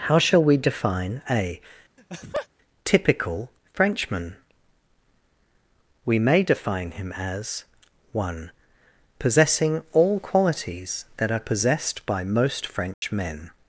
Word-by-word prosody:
How 155 - +6
shall 170 0 +6
we 145 -2 +6
define 110 -5 -2
a" 95 -9 -1 1.2
typical" 105 +9 +2 0.2
Frenchman? 100 - -1 1.7
We 115 -1 +2
may 135 - +5
define 95 - -1
him 95 +1 -10
as 95 +3 -6 0.5
one" 85 -6 -5 0.7
possessing 155 +4 +4
all 190 +5 +4
qualities 145 - -1
that 110 0 0
are 115 - 0
possessed 120 +8 0
by 95 -3 -2
most 120 +8 0
French 95 +4 -6
men." 85 -5 -6
110 Hz, 100 wpm, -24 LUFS, 90-155 Hz, 1.7 s, How